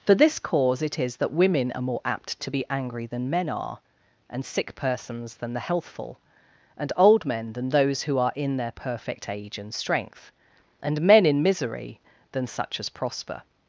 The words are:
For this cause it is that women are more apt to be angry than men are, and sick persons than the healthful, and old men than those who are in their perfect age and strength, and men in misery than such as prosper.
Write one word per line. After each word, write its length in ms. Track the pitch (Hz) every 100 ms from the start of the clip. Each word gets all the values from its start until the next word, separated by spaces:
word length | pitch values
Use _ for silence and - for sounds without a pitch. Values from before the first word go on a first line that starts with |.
For 100 | -
this 240 | 196 302 -
cause 420 | - 156 127 127
it 160 | 151 -
is 200 | 127 -
that 140 | 143
women 400 | 160 190 165 123
are 60 | 127
more 200 | 127 120
apt 360 | 123 117 - -
to 120 | -
be 140 | 135 -
angry 360 | 139 127 117 117
than 240 | 123 127
men 200 | 170 170
are, 300 | 104 107 113 _ _ _ _ _
and 160 | 131 -
sick 300 | - - -
persons 600 | 135 127 - 120 117 -
than 180 | 120
the 60 | 120
healthful, 600 | - 175 - - 117 117 _ _ _ _ _ -
and 140 | 143 -
old 300 | 196 220 151
men 280 | 113 113
than 160 | 113 127
those 340 | 143 139 139
who 140 | - 135
are 140 | 123 135
in 200 | 139 135
their 160 | 117
perfect 560 | - 131 120 - - -
age 300 | 104 104 -
and 160 | 104
strength, 580 | - - 151 95 - - _ _ _ _ _
and 200 | 147 151
men 240 | 175 214 175
in 160 | 143
misery 580 | 175 190 123 120 117 113 _ _ _
than 160 | 131 123
such 320 | - - -
as 100 | -
prosper. 520 | - 123 - - - - _